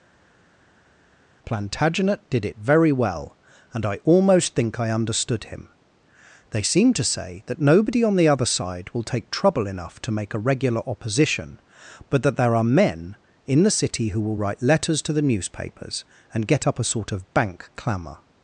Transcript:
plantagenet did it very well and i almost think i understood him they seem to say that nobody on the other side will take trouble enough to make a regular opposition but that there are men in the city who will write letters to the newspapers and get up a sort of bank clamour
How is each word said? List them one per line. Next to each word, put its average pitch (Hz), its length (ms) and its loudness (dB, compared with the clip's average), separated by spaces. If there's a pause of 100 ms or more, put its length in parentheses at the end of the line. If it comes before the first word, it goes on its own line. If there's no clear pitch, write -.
(1400)
plantagenet 160 840 -2
did 110 160 0
it 87 120 -6
very 147 340 4
well 101 460 -2 (360)
and 110 120 -4
i 101 120 -2
almost 185 580 4
think 117 240 0
i 113 120 -2
understood 113 540 -2
him - 280 -18 (800)
they 107 120 -4
seem 226 320 2
to 135 80 -2
say 90 420 -6
that - 160 -6
nobody 214 420 4
on 208 140 2
the 170 100 4
other 135 180 2
side 90 460 -6
will 117 120 -4
take - 280 -6
trouble 139 360 0
enough 90 340 -10
to - 100 -6
make 107 220 -6
a 113 60 -4
regular 120 480 -2
opposition 104 760 -2 (480)
but 131 140 0
that 135 140 2
there 120 180 2
are 113 80 2
men 113 520 0 (300)
in 143 180 4
the 208 80 4
city - 380 -2
who 107 120 -2
will 107 160 -4
write 101 260 -4
letters 151 420 0
to 151 100 -4
the 151 80 0
newspapers - 840 -4 (300)
and 110 140 -2
get 151 200 0
up 131 120 -2
a 117 40 -2
sort - 280 -4
of 95 220 -8
bank 104 420 -2
clamour 87 440 -8 (240)